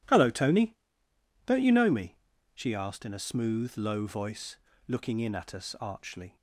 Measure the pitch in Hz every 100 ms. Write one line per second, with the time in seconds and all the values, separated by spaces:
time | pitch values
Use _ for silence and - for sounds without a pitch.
0 | - 233 123 - 131 185 226 _ _ _
1 | _ _ _ _ - 262 262 240 233 120
2 | 90 _ _ _ _ - 127 104 98 -
3 | 110 101 - 123 113 110 123 - 107 107
4 | 104 107 104 107 - - _ _ - 123
5 | - 113 113 98 - 95 - - 107 98
6 | - - 90 _